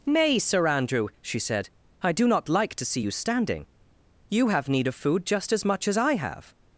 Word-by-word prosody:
"Nay, 295 -4 +4
Sir 185 -3 +2
Andrew," 125 -7 0
she - - -4
said, - - -2 0.3
"I 185 - +2
do 235 +8 +2
not 225 -9 +2
like 195 +5 +1
to 130 - -5
see 125 +1 -1
you 105 -4 -2
standing. 230 - -2 0.6
You 235 +4 +3
have 145 -9 0
need 135 -1 +1
of 130 - -2
food 175 +6 -1
just 205 +1 -1
as 215 -2 +1
much 200 0 0
as 205 +1 +1
I 260 +6 +3
have. - - -7
195 Hz, 210 wpm, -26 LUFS, 140-225 Hz, 0.6 s, Nay